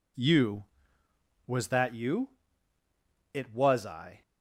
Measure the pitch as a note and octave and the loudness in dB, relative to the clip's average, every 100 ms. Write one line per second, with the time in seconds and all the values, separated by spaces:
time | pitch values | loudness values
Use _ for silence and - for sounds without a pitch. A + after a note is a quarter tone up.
0 | _ - B2+ E3 A2+ G#2 - _ _ _ | _ -2 4 4 4 -2 -12 _ _ _
1 | _ _ _ _ - B2 A#2 B2+ B2+ A#2 | _ _ _ _ -6 -4 0 0 0 -2
2 | A#2+ G3 C4 _ _ _ _ _ _ _ | -4 -2 -4 _ _ _ _ _ _ _
3 | _ _ _ C#3+ A#2 A2 C#3 B2+ G2 D#2+ | _ _ _ -12 -10 0 2 2 -2 -12
4 | F2+ - _ _ | -16 -20 _ _